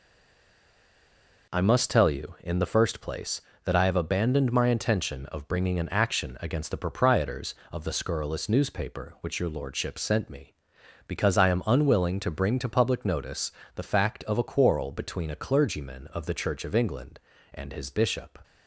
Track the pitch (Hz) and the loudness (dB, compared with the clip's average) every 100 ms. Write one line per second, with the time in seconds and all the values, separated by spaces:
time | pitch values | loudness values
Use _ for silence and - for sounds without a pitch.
0 | _ _ _ _ _ _ _ _ _ _ | _ _ _ _ _ _ _ _ _ _
1 | _ _ _ _ _ 90 95 123 - 120 | _ _ _ _ _ 0 4 4 4 6
2 | 90 69 78 - 87 87 87 110 113 - | 6 4 -8 -10 -4 0 2 4 4 0
3 | - 58 - - _ _ - 90 95 90 | -8 -8 -8 -10 _ _ 0 2 4 2
4 | 80 95 117 135 131 123 123 117 - 101 | 0 0 2 2 2 2 2 2 0 0
5 | - 67 67 76 - 90 92 90 80 101 | -2 -8 -8 -8 -4 0 0 0 0 0
6 | 117 - 69 62 82 80 - - 85 - | 0 -2 -6 -8 -6 -4 -4 -4 -4 0
7 | 131 110 69 65 71 - - 82 80 - | 2 4 0 -6 -10 -12 -12 -8 -6 -4
8 | - 80 76 78 - 117 143 - 69 67 | -2 -2 -2 -4 0 2 2 -4 -8 -8
9 | 69 - 85 - 87 76 69 - 76 - | -12 -8 -8 -4 -4 -4 -6 -6 -6 -6
10 | - 110 - 69 71 _ _ _ - - | 0 0 -2 -14 -16 _ _ _ -20 -20
11 | - - 101 95 95 90 104 131 147 104 | -10 2 4 6 4 4 2 4 4 4
12 | 87 95 90 78 95 123 117 127 120 127 | 2 0 -2 0 0 0 0 2 2 2
13 | 101 78 65 69 - - - - - 101 | 0 -2 -4 -8 -8 -10 -12 -10 0 2
14 | 104 - - 110 120 - 123 76 69 - | 2 -2 -2 -2 0 4 4 4 -2 -6
15 | - 95 78 73 - 139 131 78 65 65 | -6 -6 -6 -6 0 2 2 -2 -8 -12
16 | 67 - 80 80 - 76 76 104 117 67 | -8 -8 -4 -4 -4 -4 0 0 0 -4
17 | 67 53 _ _ _ - 71 76 67 - | -10 -18 _ _ _ -12 -10 -8 -6 -2
18 | 113 - - - - _ | 0 -2 -10 -20 -20 _